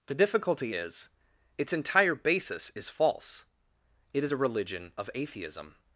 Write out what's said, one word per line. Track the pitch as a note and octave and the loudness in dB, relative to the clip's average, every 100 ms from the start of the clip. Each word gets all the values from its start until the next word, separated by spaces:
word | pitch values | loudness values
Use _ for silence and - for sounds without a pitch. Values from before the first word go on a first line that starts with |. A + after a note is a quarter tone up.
| - | -6
The | |
difficulty | C#3 G3+ A3 F3+ D#3 A#2+ | 2 4 4 2 0 -2
is, | F2+ E2+ - - _ _ _ _ - | -4 -4 -8 -16 _ _ _ _ -4
its | D3 | -2
entire | E3 D3+ F#3+ F#3+ | -2 4 4 4
basis | D3+ D#3 F3+ - E2+ - - | 2 2 0 -2 -8 -8 -10
is | - | -10
false. | - D#3+ - - - - _ _ _ _ _ _ | 4 4 4 -10 -16 -18 _ _ _ _ _ _
It | C#3 | -2
is | C#3+ | 0
a | C#3 | 2
religion | C3+ A2 F#2 F2+ F2 - | 2 2 -2 -6 -8 -10
of | G#2 | -6
Atheism. | B2+ D3 G#2+ D#2+ D#2 D2+ - _ | -4 -6 -6 -10 -10 -14 -18 _